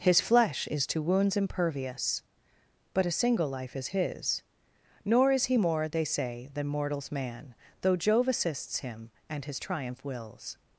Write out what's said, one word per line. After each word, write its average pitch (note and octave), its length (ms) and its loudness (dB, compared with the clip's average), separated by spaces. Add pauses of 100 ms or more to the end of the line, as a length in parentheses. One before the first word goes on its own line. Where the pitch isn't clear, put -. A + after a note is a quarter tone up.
his F3+ 180 6
flesh A3+ 500 4
is - 180 -2
to - 120 -4
wounds F#3+ 380 2
Impervious: C#3+ 840 -2 (680)
but F#3+ 140 2
a F3 60 0
single A3 360 2
life C3 280 -6
is C3+ 140 -4
his, - 520 -2 (640)
Nor B3+ 260 4
is C4+ 140 2
he B3+ 120 2
more, D#3+ 340 2
they D#3+ 160 0
say, B2 480 -4
than C#3+ 140 -2
mortals D3 440 -2
man, B2 420 -6 (280)
Though F#3 160 4
Jove A#3 320 4
assists - 500 -2
him, A2+ 300 -8 (180)
and D3 160 -6
his C#3+ 160 -6
triumph C3 420 -6
wills." A#2 540 -8 (220)